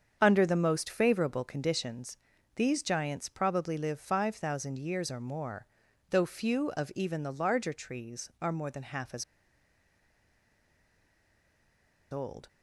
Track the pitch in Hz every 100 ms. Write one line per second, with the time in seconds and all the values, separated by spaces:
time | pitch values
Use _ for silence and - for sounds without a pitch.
0 | _ _ 208 196 180 175 165 156 - -
1 | 226 196 151 127 127 143 147 156 127 117
2 | 123 - _ _ _ - 247 294 - 170
3 | 147 143 - - 190 180 170 156 151 147
4 | - 190 214 214 156 143 139 135 151 185
5 | 170 123 123 151 135 101 - _ _ _
6 | _ 190 175 - 226 247 294 - 147 -
7 | 185 160 147 135 175 247 202 - - 123
8 | 113 120 - _ 170 160 147 139 131 139
9 | 123 120 - _ _ _ _ _ _ _
10 | _ _ _ _ _ _ _ _ _ _
11 | _ _ _ _ _ _ _ _ _ _
12 | _ 139 127 - - _